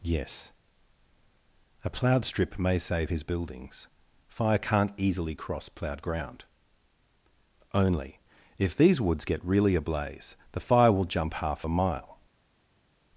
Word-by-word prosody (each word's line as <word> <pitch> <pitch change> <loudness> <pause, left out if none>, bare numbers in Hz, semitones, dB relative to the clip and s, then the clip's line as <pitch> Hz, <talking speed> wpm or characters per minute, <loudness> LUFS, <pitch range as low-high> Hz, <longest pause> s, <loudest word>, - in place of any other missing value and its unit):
"Yes. 85 -3 -4 1.3
A - - -3
ploughed 125 -2 +2
strip 100 -2 0
may 90 -1 +1
save 85 -2 -1
his 85 -3 -2
buildings. 75 -5 -7 0.4
Fire 110 -2 +1
can't 100 -1 +1
easily 90 -5 -1
cross - - -6
ploughed 70 +1 -8
ground. 85 -5 -6 1.3
Only, 90 -9 +1 0.4
if 95 -2 0
these 165 -3 +7
woods 85 -6 0
get 80 -2 -2
really 100 +1 +4
ablaze, 75 -3 -4 0.2
the - - -4
fire 120 -2 +7
will 95 -1 +2
jump 85 -3 -2
half - - -4
a 80 - -4
mile!" 85 -3 -1
90 Hz, 130 wpm, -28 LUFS, 80-100 Hz, 1.3 s, these